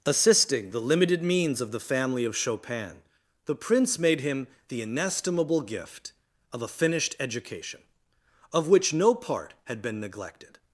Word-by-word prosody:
Assisting 145 - +5
the 120 - -5
limited 170 +7 +3
means 175 -7 +1
of 120 -3 -6
the 120 - -6
family 130 -1 -1
of 115 - -3
Chopin, 110 -4 -4 0.4
the 150 - -3
Prince 245 +1 +2
made 160 -4 +2
him 135 -3 -4 0.2
the 125 -2 -6
inestimable 165 - -1
gift - - -11 0.4
of 120 - -8
a 115 - -6
finished 165 -2 0
education, 120 -3 -7 0.7
of 165 -1 +2
which 190 -2 +5
no 210 +9 +5
part 240 0 -7
had 120 -4 -9
been 110 -3 -6
neglected. 105 -1 -13
145 Hz, 150 wpm, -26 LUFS, 120-175 Hz, 0.7 s, Assisting